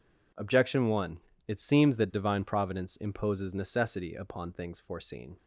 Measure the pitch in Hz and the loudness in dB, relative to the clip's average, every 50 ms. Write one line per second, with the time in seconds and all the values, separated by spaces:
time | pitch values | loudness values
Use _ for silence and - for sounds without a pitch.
0 | _ _ _ _ _ _ _ - 107 104 127 127 127 - - 135 123 110 107 104 | _ _ _ _ _ _ _ -12 -4 4 4 4 4 4 2 2 2 4 2 2
1 | 92 85 82 82 _ _ _ _ _ - 107 - - - 143 147 151 147 127 110 | 0 -2 -6 -12 _ _ _ _ _ -8 -8 -6 0 4 6 8 8 8 6 4
2 | 110 95 - 104 95 104 101 98 95 - - 104 101 92 95 95 92 90 - - | 0 0 0 0 0 2 0 0 -2 0 0 0 0 0 -2 -6 -6 -8 -8 -8
3 | - 104 98 - - 104 101 95 98 92 90 98 95 - - 123 117 110 - 98 | -8 -8 -6 -2 -2 -2 -2 -2 -4 -4 -4 -6 -6 -2 0 0 0 0 -2 -8
4 | 90 80 78 - - - - 92 87 87 90 - 90 87 87 - _ - 87 82 | -8 -8 -8 -10 -12 -10 -10 -10 -10 -8 -8 -8 -10 -10 -10 -14 _ -10 -10 -10
5 | - - - - 60 69 - - _ | -8 -10 -12 -12 -14 -16 -18 -18 _